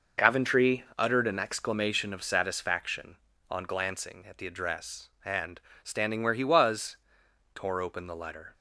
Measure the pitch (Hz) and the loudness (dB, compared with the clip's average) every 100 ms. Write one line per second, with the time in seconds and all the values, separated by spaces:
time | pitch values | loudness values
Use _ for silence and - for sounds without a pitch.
0 | _ - 107 131 127 127 127 127 - - | _ 4 6 6 4 6 6 2 -4 -2
1 | 113 123 117 98 101 - - 107 107 107 | 2 4 2 -2 -4 -4 -2 0 0 0
2 | 104 95 - 92 92 - - 87 - - | -4 -8 0 2 2 -2 -2 -2 -2 -10
3 | - 85 _ _ _ 90 92 92 92 95 | -10 -20 _ _ _ -8 -4 -2 -2 -4
4 | - 92 98 - 92 87 90 82 - - | -10 -12 -20 -12 -10 -6 -4 -4 -8 -14
5 | - _ - 95 85 85 _ - - - | -16 _ -4 -4 -4 -12 _ -18 -8 -2
6 | 107 110 113 113 135 165 120 110 - - | -2 0 0 0 4 6 6 2 -6 -12
7 | _ _ _ _ _ - 95 92 90 90 | _ _ _ _ _ -8 -2 -2 -2 -6
8 | 87 85 80 80 82 _ | -10 -8 -8 -10 -16 _